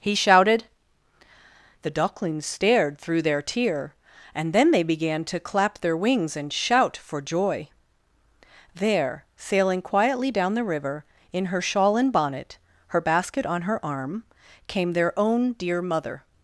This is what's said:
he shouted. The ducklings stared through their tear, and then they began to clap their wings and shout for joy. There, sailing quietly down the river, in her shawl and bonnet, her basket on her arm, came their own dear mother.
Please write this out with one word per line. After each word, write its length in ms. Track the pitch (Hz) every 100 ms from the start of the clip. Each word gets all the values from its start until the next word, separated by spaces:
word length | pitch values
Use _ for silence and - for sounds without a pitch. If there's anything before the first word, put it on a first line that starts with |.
he 140 | 208
shouted. 500 | 202 - 185 196 226 - _ _ _ _ _ _ - - - _ _
The 60 | 156
ducklings 560 | 151 170 - 180 156 -
stared 520 | - 196 240 151 147
through 240 | - 165
their 200 | 160 147
tear, 520 | - 240 240 151 143 _ _ - -
and 200 | 151 160
then 180 | 190 302
they 100 | 277
began 420 | 165 160 160 156 160
to 140 | 175
clap 380 | - 196 202 -
their 180 | 175 165
wings 400 | 214 262 160 151
and 160 | 147
shout 460 | - - 247 226 -
for 240 | - 147
joy. 460 | 139 165 196 131 147 _ _ _ _ _ _ _ _ - _
There, 520 | - 208 196 131 143 _ _
sailing 460 | - 196 190 185
quietly 500 | - 202 233 254 269
down 220 | 214 185
the 100 | 220
river, 400 | 226 156 139 147 - _ _
in 140 | 180 190
her 160 | 185
shawl 340 | 175 202 196 220
and 160 | 262
bonnet, 460 | 202 147 135 - - _ _ _
her 140 | 175
basket 440 | 170 165 180 185 175
on 160 | 175
her 220 | 175 220
arm, 400 | 151 139 131 208 - _ - - -
came 260 | 202 175
their 240 | 170 170 -
own 340 | 214 233 247
dear 280 | 233 175 175
mother. 420 | 180 160 - 135 _ _